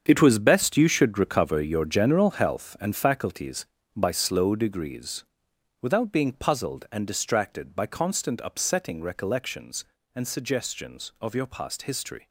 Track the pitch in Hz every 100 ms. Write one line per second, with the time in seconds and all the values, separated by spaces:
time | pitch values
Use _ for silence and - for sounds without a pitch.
0 | - 147 147 110 110 190 - - 160 -
1 | 127 101 95 - 80 78 76 80 78 101
2 | 113 165 202 - 90 65 - - 104 104
3 | 139 135 101 - 69 64 - _ _ -
4 | 92 85 - 90 92 107 113 95 76 60
5 | 62 - _ _ _ _ _ _ 123 202
6 | 233 156 139 - - 139 80 67 - 107
7 | 101 98 - 110 98 - 67 - 107 -
8 | 170 - - 120 92 - - 180 - 82
9 | 85 90 98 127 - - 58 - - _
10 | _ 127 123 - 120 127 - - 64 62
11 | - _ 113 120 131 - 69 - - 135
12 | - 58 _